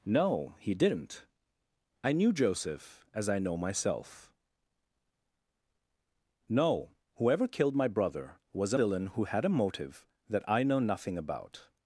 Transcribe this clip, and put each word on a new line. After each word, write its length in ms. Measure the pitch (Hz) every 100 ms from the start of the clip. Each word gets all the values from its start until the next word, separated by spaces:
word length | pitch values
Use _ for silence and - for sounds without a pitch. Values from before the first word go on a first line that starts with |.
"No, 500 | - 123 185 95 69 -
he 140 | -
didn't. 520 | 95 196 85 69 - - _ _ _ _ _ _ _
I 80 | 131
knew 220 | 156 220
Joseph 720 | 170 117 90 87 73 - - _
as 160 | 110 104
I 80 | 101
know 180 | 92
myself. 800 | 85 90 95 101 62 - - - _ _ _ _ _ _ _ _ _ _ _ _ _ _ _ _ _ _ _ _ _ _
No; 420 | 117 165 95 - _ _ -
whoever 300 | 117 160 240
killed 280 | - 143
my 120 | 139 127
brother, 520 | 101 92 73 65 - _
was 220 | 98 98
a 60 |
villain 340 | 127 107 95 98
who 160 | 120
had 200 | 104 101
a 60 | 185
motive 560 | 165 98 - 69 - _ _ _
that 140 | 104 -
I 140 | 110
know 180 | 135 135
nothing 380 | 113 95 - 90
about." 500 | 76 67 50 - - _